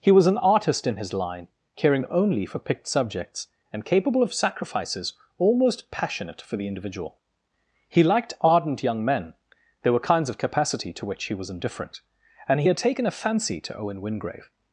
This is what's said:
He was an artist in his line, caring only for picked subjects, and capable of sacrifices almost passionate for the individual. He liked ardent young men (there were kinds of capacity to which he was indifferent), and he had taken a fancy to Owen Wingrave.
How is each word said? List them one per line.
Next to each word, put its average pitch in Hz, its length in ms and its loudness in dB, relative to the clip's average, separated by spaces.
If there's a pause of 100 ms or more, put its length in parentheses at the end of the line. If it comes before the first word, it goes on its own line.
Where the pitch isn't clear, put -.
He 196 100 6
was 190 140 10
an 185 140 4
artist 190 480 2
in 113 100 -2
his 104 160 -8
line, 90 340 -6 (280)
caring 139 300 2
only 175 420 0
for - 100 -10
picked - 300 -4
subjects, - 600 -4 (240)
and 107 140 -8
capable 233 380 2
of 226 100 -2
sacrifices - 800 -4 (240)
almost 240 540 2
passionate - 500 -6
for - 160 -8
the 101 100 -4
individual. 92 500 -8 (720)
He 170 160 4
liked 202 380 2
ardent 160 420 2
young 113 220 -2
men 135 300 -2 (480)
(there 120 100 4
were 120 60 2
kinds 165 280 2
of 117 120 -8
capacity 135 520 -2
to - 140 -10
which 98 200 -6
he 110 100 -4
was 95 160 -10
indifferent), - 500 -8 (460)
and 135 140 2
he 160 80 4
had 175 100 4
taken 247 300 -2
a - 40 0
fancy - 480 -2
to - 180 -12
Owen 101 240 -6
Wingrave. 101 480 -6 (240)